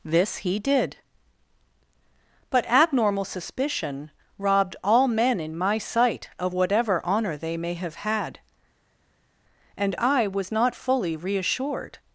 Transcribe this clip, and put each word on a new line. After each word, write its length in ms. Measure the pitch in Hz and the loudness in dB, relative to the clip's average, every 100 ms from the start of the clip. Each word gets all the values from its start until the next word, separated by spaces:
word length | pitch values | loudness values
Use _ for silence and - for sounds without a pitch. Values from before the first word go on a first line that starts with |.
This 340 | 160 165 202 - | 2 2 2 -2
he 200 | 185 202 | -2 -2
did. 400 | 269 277 160 - _ _ _ _ _ _ _ _ _ _ _ _ _ _ _ | 2 2 0 -6 _ _ _ _ _ _ _ _ _ _ _ _ _ _ _
But 160 | 254 - | 0 4
abnormal 560 | 247 339 262 214 202 | 4 4 4 2 0
suspicion 880 | 190 180 - - 285 - 151 139 151 _ _ - | -4 -8 -8 -4 -2 -2 -4 -6 -10 _ _ -4
robbed 380 | 196 196 190 - | 2 2 2 -2
all 240 | 196 233 262 | 2 4 4
men 320 | 220 247 208 | 2 2 0
in 160 | 156 | -4
my 220 | 160 185 220 | -2 0 -2
sight 520 | - 226 240 151 - - | -2 2 2 2 -10 -4
of 160 | 180 | -2
whatever 480 | 180 180 208 226 180 | 0 2 2 2 0
honor 320 | - 208 214 147 | 2 0 0 -4
they 200 | 160 165 | -4 -4
may 180 | 170 | -4
have 220 | 170 175 - | -4 -6 -4
had, 420 | 214 220 151 - _ _ _ _ _ _ _ _ _ _ _ _ _ - | -4 -2 -4 -10 _ _ _ _ _ _ _ _ _ _ _ _ _ -2
and 200 | 196 - | -2 0
I 300 | 254 277 208 | 0 2 0
was 240 | 190 190 | -2 -2
not 240 | 220 240 - | 0 0 0
fully 400 | - 262 180 160 | 0 0 0 -2
reassured. 840 | 180 196 180 - 277 262 - - _ | -2 -2 -2 -4 -4 -4 -8 -16 _